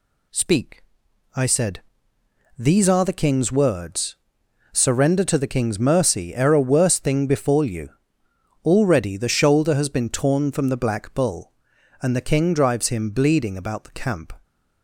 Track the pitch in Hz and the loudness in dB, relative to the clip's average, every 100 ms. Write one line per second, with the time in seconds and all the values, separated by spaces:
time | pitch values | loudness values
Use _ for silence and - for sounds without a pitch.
0 | _ _ _ - - 156 - - _ _ | _ _ _ -8 0 -2 -2 -20 _ _
1 | _ _ _ - 127 - 110 90 _ _ | _ _ _ -4 -2 -2 -4 -6 _ _
2 | _ _ _ _ _ - 123 196 190 185 | _ _ _ _ _ -2 2 4 4 2
3 | 190 - 156 131 127 131 139 90 85 - | 0 0 0 0 0 0 0 -2 -8 -8
4 | - - _ _ _ _ _ - - 123 | -10 -12 _ _ _ _ _ -2 0 4
5 | 147 185 185 151 131 131 117 101 123 175 | 4 2 0 -2 0 -2 -2 0 2 2
6 | 170 - 87 117 135 156 127 147 180 - | 2 -2 -6 -2 2 2 2 2 2 0
7 | 147 135 135 139 - 143 139 85 71 _ | 0 -2 0 -2 0 0 0 -6 -12 _
8 | _ _ _ _ _ _ 156 196 202 151 | _ _ _ _ _ _ 2 4 4 2
9 | 101 98 120 - 151 147 156 143 147 135 | 0 -6 -4 2 4 4 2 0 -2 -4
10 | 117 - 143 139 143 139 135 127 117 107 | -4 -2 0 0 -2 -2 -4 -2 -2 -4
11 | - - 123 85 - _ _ _ _ _ | -6 -4 -4 -4 -14 _ _ _ _ _
12 | 131 123 - 151 170 156 131 120 - 117 | -2 -2 0 0 2 2 0 0 -4 -4
13 | 110 104 143 160 110 95 101 107 - - | -4 0 2 0 -2 -8 -8 -10 -12 -10
14 | 135 92 78 - _ _ _ _ | -8 -8 -10 -20 _ _ _ _